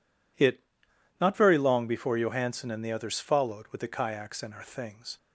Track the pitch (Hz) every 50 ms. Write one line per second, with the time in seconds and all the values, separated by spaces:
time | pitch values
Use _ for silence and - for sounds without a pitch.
0 | _ _ _ _ _ _ _ - 143 127 123 _ _ _ _ _ _ _ _ _
1 | _ _ _ _ 175 190 190 - 220 196 170 147 139 135 127 120 117 113 120 -
2 | - 135 117 117 117 113 120 131 123 123 120 - - 120 110 110 113 113 113 110
3 | 120 107 - - - - 151 143 135 117 104 104 107 - - - - 120 - -
4 | 127 113 107 104 107 107 - - - 110 104 104 - - - - 123 110 101 110
5 | 120 - - _ _ _